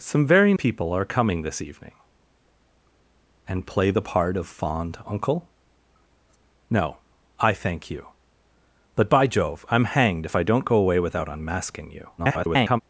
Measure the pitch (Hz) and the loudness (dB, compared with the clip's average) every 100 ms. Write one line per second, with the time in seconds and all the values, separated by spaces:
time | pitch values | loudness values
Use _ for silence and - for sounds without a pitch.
0 | - 147 139 180 202 196 123 - 85 90 | 0 0 6 6 6 4 0 0 -2 -2
1 | 101 - 113 85 78 - 76 - - _ | 0 0 2 0 -4 -8 -12 -14 -20 _
2 | _ _ _ _ _ _ _ _ _ _ | _ _ _ _ _ _ _ _ _ _
3 | _ _ _ _ - 92 - - 95 95 | _ _ _ _ -6 -6 -2 0 2 2
4 | - 92 87 92 82 - 80 78 85 - | 0 -2 0 -4 -8 -6 -4 -4 -6 -10
5 | - 104 - 165 - _ _ _ _ _ | -8 -4 -2 -4 -6 _ _ _ _ _
6 | _ _ _ _ _ _ _ 110 78 - | _ _ _ _ _ _ _ 0 0 -6
7 | _ _ _ - 113 98 98 80 - 73 | _ _ _ 0 0 0 -4 -6 -8 -14
8 | - _ _ _ _ _ _ _ _ - | -14 _ _ _ _ _ _ _ _ -2
9 | 104 139 135 104 80 73 - 117 117 143 | 4 4 4 2 -2 -4 -2 0 2 2
10 | 120 82 78 92 87 110 - 113 92 90 | 2 0 -2 -2 2 0 2 2 4 2
11 | 87 - 85 76 80 90 - - 78 - | 0 -4 -6 -8 -6 -6 -6 -12 -16 -18
12 | - - 85 - 85 104 113 120 | -20 -4 -2 -2 0 0 2 0